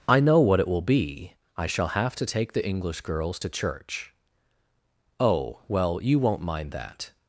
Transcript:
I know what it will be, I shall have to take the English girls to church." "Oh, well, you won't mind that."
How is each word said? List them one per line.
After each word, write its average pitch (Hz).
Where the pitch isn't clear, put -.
I 127
know 151
what 98
it -
will 87
be, 87
I 82
shall 85
have 117
to -
take 113
the -
English 90
girls 80
to 90
church." -
"Oh, 80
well, 92
you 139
won't 107
mind 78
that." -